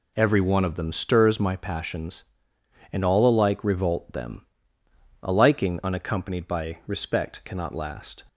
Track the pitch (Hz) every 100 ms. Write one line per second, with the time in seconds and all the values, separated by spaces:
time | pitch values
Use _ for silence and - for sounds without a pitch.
0 | _ - 110 104 92 98 92 80 82 -
1 | - 117 110 107 98 92 - 80 - 85
2 | 80 - _ _ _ _ _ _ - 95
3 | 92 98 123 113 101 101 107 92 92 85
4 | - 67 60 52 _ _ _ _ _ _
5 | _ _ - 95 131 139 92 87 95 92
6 | - 101 90 90 85 87 80 82 - 98
7 | - 110 - - - 95 85 80 76 53
8 | - - -